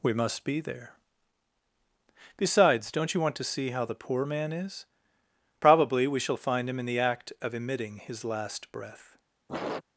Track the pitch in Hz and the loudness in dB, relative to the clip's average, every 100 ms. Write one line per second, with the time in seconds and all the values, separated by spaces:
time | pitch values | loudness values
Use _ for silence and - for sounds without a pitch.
0 | 127 110 113 - - 143 151 127 120 - | 2 2 0 -2 -4 -4 -6 -10 -14 -20
1 | _ _ _ _ _ _ _ _ _ _ | _ _ _ _ _ _ _ _ _ _
2 | _ _ - - 185 - 180 117 - 156 | _ _ -20 -4 2 6 6 6 -2 -4
3 | 160 180 156 - 123 - 131 127 117 113 | -2 0 -2 -2 -8 -4 -4 -4 -4 -6
4 | - 127 143 151 156 165 190 - - _ | -4 -2 -2 -4 -6 -6 -8 -12 -20 _
5 | _ _ _ _ _ _ 151 160 135 127 | _ _ _ _ _ _ 8 8 6 2
6 | 135 135 - 127 - 123 123 127 123 120 | 0 0 -2 -2 0 -2 -2 -6 -4 0
7 | 123 120 - - 120 117 120 131 107 104 | 0 -2 -10 -10 -8 -6 -6 -6 -6 -10
8 | - 113 113 110 107 - - 113 107 - | -12 -8 -6 -6 -6 -10 -12 -14 -14 -18
9 | - _ _ _ _ - - - _ | -20 _ _ _ _ -8 -6 -8 _